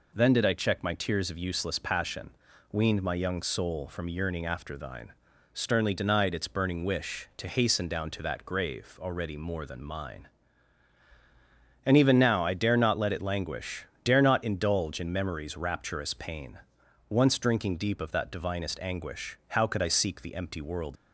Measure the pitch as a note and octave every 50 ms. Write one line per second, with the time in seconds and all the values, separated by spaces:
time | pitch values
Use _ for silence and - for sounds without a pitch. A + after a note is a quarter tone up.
0 | _ _ - F#2+ A#2 C3 C3 A#2+ G#2 G2 F2+ - - A2+ F#2+ - - F2+ E2+ -
1 | - - G#2+ G2+ F#2 F2 E2 E2+ F2+ F2+ F2 - - E2 D#2 - - - F#2+ F2
2 | E2+ - - - - - - _ _ _ - - _ _ - G#2 A2 A2+ G#2+ G2+
3 | F#2 F#2 F2 F2+ F2+ F2+ F2+ E2+ - - - - F2+ F2 E2 D2+ C#2 - - -
4 | F2 F2 E2+ F#2 F#2+ F#2+ F2+ E2+ E2 E2+ E2+ E2 - - C#2+ C#2+ D#2 C2 B1 A#1
5 | A#1+ - - _ _ _ _ _ _ _ _ - - - B2 A2+ A2 G#2+ F#2+ -
6 | G2 G#2 G#2 G#2 G2+ F#2+ F2 D#2+ - - - G2 F#2+ F#2 F2 E2+ E2+ G2 F#2+ D#2
7 | - - - - - - _ - - F2 - C3 A#2+ A2 - - F#2 D#2+ E2 E2
8 | D#2 D#2 - - D#2+ D#2+ C#2 - - - F2+ F#2+ F#2 D#2 C2 G#1 - - - -
9 | D#2+ F2+ F2 F2 E2+ D#2 D2+ D2 D#2 E2+ E2+ D#2+ D2+ C2 C2 B1+ C#2+ D2 D#2 D#2
10 | D2 B1 G1+ G1+ - - _ _ _ _ _ _ _ _ _ _ _ _ _ _
11 | _ _ - - _ _ _ _ _ _ _ _ _ _ _ _ _ C#3+ C3+ D3
12 | C#3+ C3+ C3 B2+ C3 A#2+ G#2+ F#2 E2+ E2+ F#2+ E2+ A2+ A2+ A#2+ A#2+ A#2+ A2 G2 G#2
13 | G#2+ G#2 G2+ - F#2 G2 G2 G2+ F#2 D#2+ C#2 A#1 - - - - - _ _ _
14 | _ A#2+ B2+ C3+ C#3 C3+ C3 - - A#2 G2+ F2+ G#2+ G#2 G#2 F#2+ E2 D#2 D#2 -
15 | F2 E2+ F2+ F#2+ G2 G2 E2+ D#2 D2+ D2 - D2+ E2 F2 E2+ - - - E2+ D2+
16 | D2 - - - - - E2 D#2 C#2 A#1+ - - - _ _ _ _ _ _ _
17 | _ _ G#2 A#2 C3 C3+ - - - A#2+ A2+ G#2+ - G2+ F#2 E2 G#2 G#2 G2 -
18 | D#2+ D#2 - E2 - C2+ - F2 D#2+ F2+ F2 F2 E2 D2+ - - - F#2 F#2 F2
19 | D#2+ C#2+ A#1+ - - - - _ _ _ - A2+ A2+ G#2+ - G2+ F#2 E2+ - -
20 | - G2+ F2 - - A2 - F2+ F2+ E2 - D#2+ D2 D2+ F2 F2 D#2+ D2 C#2+ -
21 | _ _